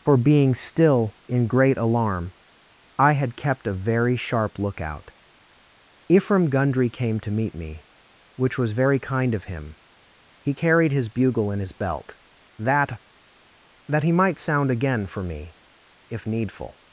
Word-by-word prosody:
For 145 -2 +5
being 135 0 +5
still 125 -5 +3
in 125 0 +1
great 130 +3 +3
alarm, 110 -6 -1 0.6
I 140 +3 +6
had 135 -4 -2
kept 130 -4 -3
a 95 -2 -4
very 115 +3 +1
sharp 115 -2 -2
lookout. 85 -7 -7 1.0
Ephraim 190 0 +4
Gundry 135 -3 +1
came 110 -1 -3
to 105 - -8
meet 110 0 -3
me, 80 -1 -12 0.5
which 130 0 -1
was 120 -4 -1
very 130 +5 +2
kind 130 -3 -2
of 95 - -7
him. 75 -4 -12 0.7
He 140 0 -3
carried 165 +1 +3
his 130 -5 -1
bugle 115 -3 0
in 100 - -4
his 95 -3 -6
belt, - - -7 0.4
that 130 0 0 0.9
that 150 +1 +1
he 170 - +3
might 185 -2 +3
sound 145 -4 +2
again 125 -3 -1
for 95 +1 -8
me, 80 -2 -10 0.5
if 110 -4 -9
needful. 110 -3 -6
120 Hz, 150 wpm, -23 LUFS, 105-140 Hz, 1.0 s, I